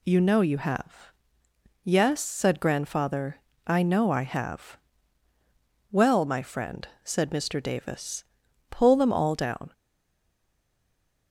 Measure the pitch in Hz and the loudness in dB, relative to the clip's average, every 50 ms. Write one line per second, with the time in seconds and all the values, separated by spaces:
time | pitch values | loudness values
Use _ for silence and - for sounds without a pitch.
0 | _ 180 180 180 180 190 208 220 196 156 143 143 - 156 131 - - - - - | _ 2 2 4 4 4 4 4 2 2 0 -2 -2 -4 -4 -4 -6 -12 -18 -20
1 | - - _ _ _ _ _ _ _ _ _ _ _ _ _ _ _ 190 175 190 | -20 -20 _ _ _ _ _ _ _ _ _ _ _ _ _ _ _ 2 4 4
2 | 208 254 294 294 - - - - - 190 175 - - 165 147 143 147 - - 156 | 4 4 0 -2 -6 -8 -6 0 2 2 2 2 0 0 2 0 -2 -2 -2 -2
3 | 143 139 - 139 139 139 - _ _ _ _ _ _ - 170 175 180 175 180 208 | -2 -2 -2 -4 -4 -6 -10 _ _ _ _ _ _ 0 0 2 2 2 2 2
4 | 233 202 143 123 131 135 - 135 113 - - - - - - _ _ _ _ _ | 2 2 0 -2 -2 -4 -4 -6 -6 -6 -10 -12 -16 -20 -20 _ _ _ _ _
5 | _ _ _ _ _ _ _ _ _ _ _ _ _ _ _ _ _ _ 208 190 | _ _ _ _ _ _ _ _ _ _ _ _ _ _ _ _ _ _ 2 4
6 | 220 269 254 196 156 143 135 131 131 - - - 113 - - - - - _ _ | 4 6 4 2 2 0 -2 -4 -4 -6 -8 -8 -8 -6 -10 -12 -14 -18 _ _
7 | _ - - - 156 147 - 147 - - - 143 135 135 127 123 - - - - | _ -6 -2 -2 -2 -2 -2 -6 -4 -4 -6 -6 -6 -6 -8 -6 -8 -10 -12 -12
8 | - - - - _ _ _ _ _ _ _ _ _ _ - - 233 247 262 269 | -12 -12 -12 -12 _ _ _ _ _ _ _ _ _ _ -2 4 6 6 6 6
9 | 277 240 - - 156 156 156 - 139 104 - - - - _ _ _ _ _ _ | 4 0 2 0 0 -2 -2 -2 -4 -6 -6 -10 -12 -18 _ _ _ _ _ _
10 | _ _ _ _ _ _ _ _ _ _ _ _ _ _ _ _ _ _ _ _ | _ _ _ _ _ _ _ _ _ _ _ _ _ _ _ _ _ _ _ _
11 | _ _ _ _ _ _ | _ _ _ _ _ _